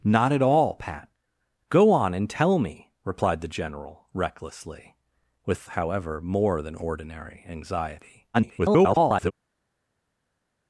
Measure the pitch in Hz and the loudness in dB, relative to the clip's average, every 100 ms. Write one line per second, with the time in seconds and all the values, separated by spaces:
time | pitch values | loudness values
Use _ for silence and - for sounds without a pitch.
0 | 104 110 127 143 131 151 131 - - 76 | 4 4 4 4 4 4 2 -2 -10 -10
1 | - _ _ _ _ _ _ 170 214 165 | -14 _ _ _ _ _ _ 4 6 4
2 | 98 90 104 - 165 185 92 - - _ | 2 0 -4 0 2 2 0 -6 -20 _
3 | - - 98 82 82 - 80 73 71 - | -10 -2 -2 -2 -6 -6 -8 -8 -14 -18
4 | _ 95 85 - 73 - 85 69 - _ | _ -4 -4 -6 -16 -14 -16 -16 -20 _
5 | _ _ _ _ - - - - 82 98 | _ _ _ _ -4 -4 -4 -6 -4 -4
6 | 82 78 85 98 104 82 78 80 82 80 | -6 -8 -4 0 2 0 -4 -8 -8 -8
7 | 78 80 71 - - 82 78 90 78 78 | -10 -14 -16 -18 -14 -14 -8 -6 -6 -10
8 | - _ _ 117 110 - 95 175 190 170 | -20 _ _ -2 -2 0 2 4 4 4
9 | 156 101 - _ _ _ _ _ _ _ | 2 2 -2 _ _ _ _ _ _ _
10 | _ _ _ _ _ _ | _ _ _ _ _ _